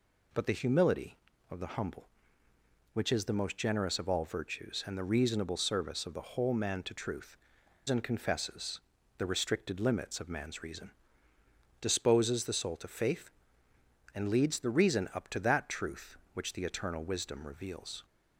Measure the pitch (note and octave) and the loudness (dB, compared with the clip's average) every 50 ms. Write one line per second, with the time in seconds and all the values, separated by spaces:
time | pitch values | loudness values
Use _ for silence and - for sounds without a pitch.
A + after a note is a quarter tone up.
0 | _ _ _ _ _ _ - - G#2 - A2 - - B2 B2+ E3 F#3 D3 F#2+ - | _ _ _ _ _ _ -6 -2 -2 -2 -2 0 0 2 4 6 6 6 4 2
1 | - - - _ _ _ _ _ _ _ - F2+ F2+ F2 - - G#2+ F2 - - | -2 -10 -14 _ _ _ _ _ _ _ -8 -8 -6 -4 -2 -2 -2 -2 -4 -8
2 | - _ _ _ _ _ _ _ _ _ _ _ _ _ _ _ _ _ _ A2 | -18 _ _ _ _ _ _ _ _ _ _ _ _ _ _ _ _ _ _ -2
3 | G#2+ - C3 A2 G2+ - G#2+ G2+ G2+ F#2 - - - A2+ G#2+ G#2+ G2 F2 - - | 0 2 0 0 2 0 0 2 0 0 -2 -2 -2 0 2 2 0 0 -2 -2
4 | F2 F#2+ F#2 E2 D#2+ - - E2+ D#2 - - - - - - - - G2+ G2 F#2+ | 0 0 2 0 0 -2 -4 -6 -4 -6 -8 -10 -10 -8 -8 -8 -6 -4 -4 -4
5 | F#2 F#2 G#2+ A#2+ B2+ A#2+ A2+ G#2+ G2+ F2 F2+ - - - A2 F#2+ E2 D2+ D2+ - | 0 2 4 4 4 4 2 0 0 -2 -2 -2 0 0 0 0 -2 -2 -6 -6
6 | - F2+ D#2 E2+ - - - B2+ B2 B2+ B2 A2+ G#2+ G2 F#2+ F#2 F2+ - G#2 - | -8 -6 -8 -10 -10 -6 -2 0 0 2 2 2 0 0 -2 -4 -6 -8 -10 -8
7 | - - D#2 C2+ - - - _ _ _ _ _ _ _ _ _ _ - B2+ A#2 | -6 -6 -6 -6 -10 -16 -20 _ _ _ _ _ _ _ _ _ _ 0 0 0
8 | - - A#2+ G#2 - G2 E2 - - - - - - - - - _ _ _ _ | 2 0 -2 0 2 0 0 0 -2 -8 -8 -10 -10 -10 -10 -10 _ _ _ _
9 | _ _ _ - G2+ F2+ F#2 - - - A2+ - - - F#2+ F2+ G#2+ C3 A#2+ F2+ | _ _ _ -4 -2 0 0 0 2 0 0 0 0 -6 -4 0 2 2 2 2
10 | - - - - E2 E2+ E2+ D2+ C#2+ D#2+ D#2 - - D#2+ E2 - - - - _ | -2 -6 -8 -10 -8 -6 -6 -6 -6 -8 -10 -10 -10 -8 -10 -10 -12 -14 -18 _
11 | _ _ _ _ _ _ _ _ _ _ _ _ _ _ _ _ - A2+ - - | _ _ _ _ _ _ _ _ _ _ _ _ _ _ _ _ 0 0 0 4
12 | _ B2 A#2 A#2 A2+ A2+ B2 A#2 - - A2 - - F#2 E2 - - - - - | _ 8 8 8 8 4 2 0 0 -2 -2 -2 -2 -2 -4 -6 -8 -12 -4 0
13 | A#2 A#2+ E3+ - - - _ _ _ _ _ _ _ _ _ _ _ _ _ _ | 0 0 0 -2 -8 -20 _ _ _ _ _ _ _ _ _ _ _ _ _ _
14 | _ - - G2+ G2+ G2+ G#2+ B2 C#3 D#3 - - - A#2+ A2+ D3+ G3+ G3 C#3+ G#2 | _ -10 -6 -2 0 2 4 4 4 4 0 -2 -2 2 4 6 6 6 6 2
15 | F#2 - - F#2 - - - A2 F#2 A#2 C#3 C#3+ - - - - G2+ D2+ - - | 0 0 -4 -8 -8 -4 -6 0 4 4 4 4 2 -4 -4 -4 -4 -4 -4 -8
16 | - - - - _ _ _ F#2 F2 - - - F2+ E2 - - - F#2 E2+ D#2+ | -14 -18 -20 -20 _ _ _ -6 -6 -6 -4 -4 -4 -4 -4 -4 -4 -4 -4 -4
17 | D#2+ F2+ F#2+ F2 - - D2+ C#2 D2+ D2 C#2 - F#2+ F#2+ E2+ - - - - - | -2 -2 -2 -2 -2 -6 -8 -8 -8 -10 -10 -8 -8 -8 -8 -10 -10 -12 -12 -12
18 | - _ _ _ _ _ _ | -14 _ _ _ _ _ _